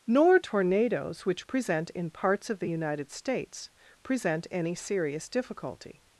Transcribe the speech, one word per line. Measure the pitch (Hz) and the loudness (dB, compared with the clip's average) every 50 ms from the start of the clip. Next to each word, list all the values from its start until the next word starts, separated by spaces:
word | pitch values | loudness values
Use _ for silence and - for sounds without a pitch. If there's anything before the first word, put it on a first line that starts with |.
| _ | _
Nor | - 233 277 311 359 370 359 | 4 6 8 8 8 8 6
tornadoes | 339 - - 202 185 180 185 202 233 240 208 143 143 160 165 - - | 4 2 0 2 2 4 4 4 4 2 0 -2 -2 -6 -8 -4 -2
which | 196 180 - - | -2 -2 -2 -4
present | - - 262 233 - 170 156 165 - | -4 -2 -2 0 0 -2 -2 -2 -4
in | - 185 175 160 | -6 -6 -6 -6
parts | - - - 190 196 202 - - | -6 -2 2 2 2 0 -2 -8
of | 220 175 | -6 -4
the | 180 | -4
United | 170 165 165 160 151 151 147 143 - | -4 -2 -2 -2 -2 -2 -4 -6 -10
States | - - _ - 254 180 - - - - - - _ _ - - - _ | -12 -8 _ -4 -2 -2 -4 -8 -12 -16 -16 -16 _ _ -20 -20 -20 _
present | _ - 262 240 - 180 156 160 165 - | _ -4 -4 0 0 0 0 0 -4 -6
any | - 180 165 170 180 | -4 -4 -2 -2 -4
serious | - - - 202 190 165 143 139 156 - - | -6 -4 -2 -2 0 0 -2 -4 -6 -10 -4
difficulty. | - 254 247 - 214 - - 135 95 - - - - _ _ _ _ | -4 -4 -4 -4 -12 -10 -10 -10 -10 -10 -16 -20 -20 _ _ _ _